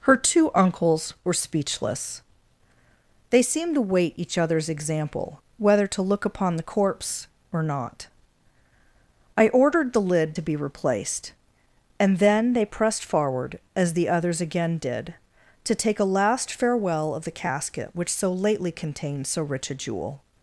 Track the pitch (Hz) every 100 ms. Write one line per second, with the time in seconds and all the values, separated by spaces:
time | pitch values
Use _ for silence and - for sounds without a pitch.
0 | - 262 - 339 320 - 185 - 170 160
1 | - - 180 175 - 156 139 - 113 113
2 | - - _ _ _ _ _ _ _ _
3 | _ _ _ 247 247 311 339 294 202 185
4 | 170 - 170 - 165 160 156 147 151 156
5 | 151 - - 147 _ - 208 208 196 -
6 | 190 202 208 - 190 165 - - 196 -
7 | - - - _ _ 165 156 139 120 -
8 | - _ _ _ _ _ _ _ _ _
9 | _ _ _ - 220 254 285 330 262 240
10 | 190 175 156 156 160 151 143 - 147 110
11 | - - - _ _ _ _ _ _ _
12 | 196 185 202 214 240 240 208 - 220 -
13 | - 160 143 127 127 - _ - 180 170
14 | 170 170 175 165 165 175 170 165 131 113
15 | - - _ _ _ _ - 214 220 208
16 | 196 190 202 254 - - 240 240 190 156
17 | 156 143 160 - - 135 - - - 175
18 | 175 - 190 185 208 220 175 - 156 143
19 | 147 143 135 - 147 131 - 131 - 101
20 | 85 127 _ _